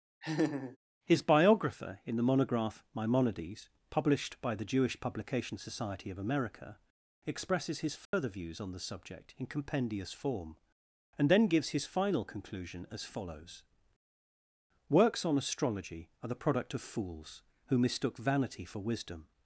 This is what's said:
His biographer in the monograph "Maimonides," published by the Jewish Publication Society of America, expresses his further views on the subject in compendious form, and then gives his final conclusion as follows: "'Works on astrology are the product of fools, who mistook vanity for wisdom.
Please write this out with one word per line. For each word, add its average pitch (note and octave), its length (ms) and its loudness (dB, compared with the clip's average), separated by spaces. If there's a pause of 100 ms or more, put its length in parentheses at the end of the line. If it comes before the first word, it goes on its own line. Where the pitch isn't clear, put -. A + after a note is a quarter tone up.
(1040)
His - 180 4
biographer D#3+ 800 4
in A#2 120 -2
the A#2 60 2
monograph B2 640 2 (100)
"Maimonides," A2 760 0 (200)
published C#3+ 500 0
by A#2+ 140 -2
the G#2 100 -4
Jewish B2+ 360 0
Publication A2 580 -4
Society G2+ 520 -8
of F#2 80 -8
America, G#2+ 600 -4 (480)
expresses - 540 -4
his D#3 160 -4
further D#3+ 320 -2
views F2 320 -8
on G2 100 -6
the F2+ 100 -8
subject - 560 -12
in C3 100 -6
compendious A#2+ 680 -2
form, F2+ 440 -4 (640)
and C#3+ 100 6
then G#3 200 8
gives D#3+ 220 2
his D3 160 -2
final F#3 380 0
conclusion F#2 680 -8
as G#2+ 120 -8
follows: E2 600 -10 (1200)
"'Works F#3+ 380 6
on D#3 100 4
astrology G2 760 -2 (120)
are A#2+ 60 -6
the A#2 80 -2
product B2+ 360 0
of A2 100 -6
fools, E2+ 600 -8 (240)
who C3 120 2
mistook B2 380 2
vanity C3 480 0
for - 140 -10
wisdom. F#2+ 500 -6 (180)